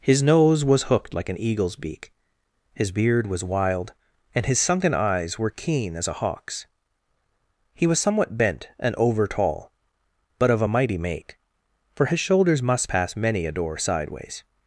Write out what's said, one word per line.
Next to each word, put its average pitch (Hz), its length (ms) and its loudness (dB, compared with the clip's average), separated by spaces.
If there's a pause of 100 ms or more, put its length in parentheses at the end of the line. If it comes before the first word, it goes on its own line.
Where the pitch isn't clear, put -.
His 139 220 4
nose 156 420 4
was 135 180 4
hooked - 300 0
like 85 160 -4
an 92 80 -6
eagle's 104 380 -2
beak, - 360 -12 (640)
his 101 180 -2
beard 113 360 0
was 92 160 -4
wild 92 500 -2 (400)
and 120 120 0
his 131 140 0
sunken 180 340 0
eyes 90 440 -2
were 110 120 -2
keen 117 460 -4
as 85 120 -4
a 85 60 -6
hawk's. - 520 -6 (1080)
He 170 140 0
was 165 120 2
somewhat 208 380 0
bent 107 320 0 (100)
and 120 160 -2
over 110 320 2
tall, - 440 -2 (680)
but 127 100 4
of 113 120 2
a 110 60 2
mighty 113 320 0
make, 85 400 -8 (580)
for 143 100 2
his 165 140 -2
shoulders 175 420 2
must 123 280 0
pass 90 280 -2
many 107 300 -2
a 76 60 -4
door 80 260 -4
sideways. - 640 -6 (220)